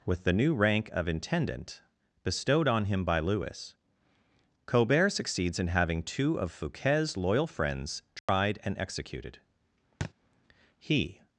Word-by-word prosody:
With 90 0 -2
the 90 - +3
new 140 - +3
rank 105 -1 +3
of 90 -1 -1
intendant 80 -1 -3 0.4
bestowed 135 - +2
on 110 -3 +2
him 95 -2 -1
by 85 -2 +2
Louis, 100 +6 -3 0.9
Colbert 140 - +5
succeeds 95 - -1
in 90 - 0
having 85 -2 +1
two 140 - -1
of 90 -4 -3
Fouquet's 150 - -1
loyal 100 - +2
friends 70 - -4
tried 100 +2 +1
and 100 -3 -4
executed. - - -8 1.4
He - - -1
100 Hz, 125 wpm, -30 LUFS, 90-135 Hz, 1.4 s, Colbert